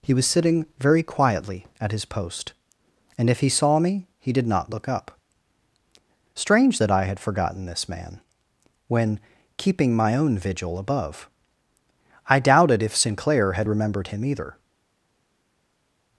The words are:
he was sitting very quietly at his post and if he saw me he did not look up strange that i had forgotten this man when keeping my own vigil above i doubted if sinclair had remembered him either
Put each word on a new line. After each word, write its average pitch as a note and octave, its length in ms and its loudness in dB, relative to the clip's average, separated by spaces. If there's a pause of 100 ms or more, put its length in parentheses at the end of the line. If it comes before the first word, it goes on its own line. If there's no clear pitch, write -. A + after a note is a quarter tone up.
he - 120 0
was B2+ 120 2
sitting E3 400 2 (140)
very D#3 240 4
quietly G2+ 640 -2 (120)
at G#2 120 -2
his G#2+ 140 -6
post - 480 -8 (640)
and A#2 120 2
if B2 120 2
he C#3 80 2
saw D3 300 2
me F#3 260 -2 (140)
he B2+ 140 -4
did B2 140 0
not F#2+ 240 -2
look A2 180 -8
up B2 300 -8 (1160)
strange A#3+ 460 2
that G#2 140 2
i F#2+ 140 2
had G2 140 -4
forgotten F#2+ 460 -4
this F2 240 -8
man E2+ 320 -14 (680)
when A2 320 0 (380)
keeping D3 380 0
my A2+ 200 2
own C3+ 220 0
vigil F2+ 400 -6
above G2+ 520 -6 (1000)
i C3+ 100 6
doubted C3+ 440 6
if G#2+ 120 -4
sinclair G#2+ 580 0
had F#2 160 -2
remembered G#2+ 420 -2
him G#2 160 -6
either C#3 320 -6 (1600)